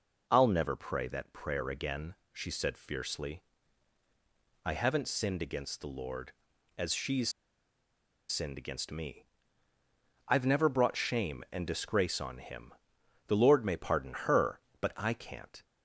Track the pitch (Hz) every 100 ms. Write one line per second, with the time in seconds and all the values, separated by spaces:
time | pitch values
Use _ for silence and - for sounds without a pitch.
0 | _ _ _ 123 127 87 71 69 - 71
1 | 64 67 - - 78 71 65 71 73 71
2 | 78 - _ - 90 - 76 67 - 67
3 | 65 - 71 76 _ _ _ _ _ _
4 | _ _ _ _ _ _ - 80 120 151
5 | 120 - 104 92 80 71 69 - 76 65
6 | 64 64 71 _ _ _ _ - 87 -
7 | - 135 117 - _ _ _ _ _ _
8 | _ _ - - 78 67 67 69 - 78
9 | 76 - _ _ _ _ _ _ _ _
10 | _ _ - 135 127 143 156 127 123 -
11 | - 120 87 65 - 90 85 82 - 107
12 | 90 - 67 64 - 60 57 - _ _
13 | _ _ - 104 120 143 107 85 - 78
14 | 67 62 - 139 60 - _ _ 98 -
15 | 107 117 - 58 - - _ _